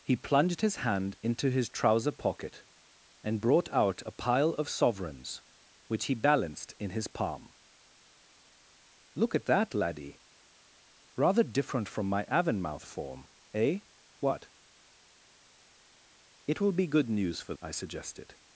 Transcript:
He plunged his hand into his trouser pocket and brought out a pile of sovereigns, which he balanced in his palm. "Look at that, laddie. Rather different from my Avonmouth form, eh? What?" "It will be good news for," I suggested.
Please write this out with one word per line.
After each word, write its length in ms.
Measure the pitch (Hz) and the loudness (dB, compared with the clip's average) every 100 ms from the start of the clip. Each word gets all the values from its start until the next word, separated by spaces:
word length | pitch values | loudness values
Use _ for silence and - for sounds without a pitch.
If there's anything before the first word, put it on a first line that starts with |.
He 120 | - | 2
plunged 460 | 127 - 139 175 175 | 0 4 4 4 2
his 160 | 214 - | -2 0
hand 400 | 123 98 95 101 | 0 0 -2 -2
into 280 | 117 117 139 | -4 0 0
his 180 | 131 117 | 0 -2
trouser 420 | - 117 113 127 | 2 4 4 2
pocket 540 | - 101 - - - - _ _ _ _ _ | -2 -4 -2 -10 -12 -20 _ _ _ _ _
and 180 | 107 110 | -4 0
brought 280 | 117 156 175 | 4 2 2
out 320 | 135 104 92 | 2 2 0
a 60 | - | -10
pile 400 | - 123 127 156 | -4 0 2 2
of 160 | 160 147 | 0 -4
sovereigns, 760 | - 135 98 87 65 65 - - _ _ _ _ | 2 2 2 -8 -8 -14 -16 -18 _ _ _ _
which 180 | 110 | -4
he 100 | - | -2
balanced 580 | 120 139 147 85 73 - - | 2 4 4 0 -6 -14 -10
in 120 | 101 | -6
his 160 | 104 104 | -4 -6
palm. 460 | - 95 73 113 - - _ _ _ - _ _ _ _ _ _ _ - _ _ | -4 -4 -4 -12 -20 -20 _ _ _ -20 _ _ _ _ _ _ _ -20 _ _
"Look 220 | - 233 | -2 0
at 100 | 135 | 0
that, 280 | - 156 214 | 2 2 2
laddie. 440 | 107 87 76 71 - - - - _ _ _ _ _ - | 0 -2 -4 -12 -14 -20 -20 -20 _ _ _ _ _ -12
Rather 280 | - 151 196 | 2 4 4
different 440 | 156 110 135 123 101 | 2 0 0 -2 -2
from 220 | - 98 | -2 0
my 160 | 98 | -2
Avonmouth 600 | - 139 175 104 85 73 | 2 0 2 0 -2 -6
form, 420 | - - 69 65 - _ - | -10 -10 -8 -10 -16 _ -8
eh? 280 | 107 120 190 _ _ _ _ | 0 0 0 _ _ _ _
What?" 280 | 139 73 - - _ _ _ _ _ _ _ _ _ _ _ _ _ _ _ _ _ _ - | -2 -2 -10 -20 _ _ _ _ _ _ _ _ _ _ _ _ _ _ _ _ _ _ -6
"It 120 | 151 | 0
will 120 | 202 | 0
be 160 | 180 175 | 2 2
good 220 | 151 123 | 2 2
news 320 | 107 92 82 | 2 0 -2
for," 120 | - 80 | -8 -8
I 100 | 82 | -8
suggested. 640 | - 82 80 - - - - _ | -8 -8 -8 -10 -14 -18 -20 _